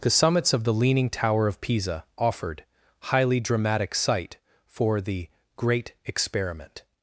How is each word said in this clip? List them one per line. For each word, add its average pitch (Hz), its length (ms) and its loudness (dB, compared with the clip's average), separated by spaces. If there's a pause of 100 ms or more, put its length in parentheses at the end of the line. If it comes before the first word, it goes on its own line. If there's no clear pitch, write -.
The 123 80 0
summits 165 420 4
of 120 120 0
the 113 100 2
Leaning 127 380 2
Tower 110 360 2
of 101 140 -4
Pisa 95 440 -2 (120)
offered 92 460 -4 (360)
highly 127 400 2
dramatic 107 540 0
site - 440 -2 (300)
for 110 320 0
the 95 300 -6 (280)
great 120 360 -2 (120)
experiment. - 760 -6 (200)